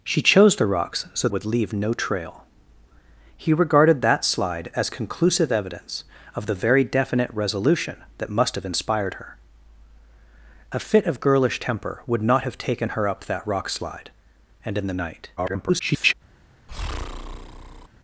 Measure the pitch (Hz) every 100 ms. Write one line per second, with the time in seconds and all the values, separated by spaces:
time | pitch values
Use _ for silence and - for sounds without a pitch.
0 | - - - 190 208 - 107 90 87 -
1 | - - 123 98 104 120 104 104 107 120
2 | - 98 82 - - _ _ - _ -
3 | _ - - - - 156 165 147 151 147
4 | 113 139 - - 92 85 85 - 107 -
5 | 104 - 175 - 147 113 95 87 - -
6 | - - - - 104 98 113 135 131 131
7 | 131 123 123 107 104 104 117 165 - -
8 | - - - 104 127 - 92 87 - 107
9 | 95 - - - - - - - - -
10 | - - - - - - - 127 - 214
11 | 208 131 143 135 131 - - 110 92 -
12 | - 117 110 127 123 - - 120 107 -
13 | 101 95 - 92 104 98 - - 82 78
14 | - _ _ _ _ _ 117 104 98 90
15 | 85 - - - 92 95 - 92 - -
16 | - - _ _ _ _ - - - -
17 | - - 64 64 - - - - - -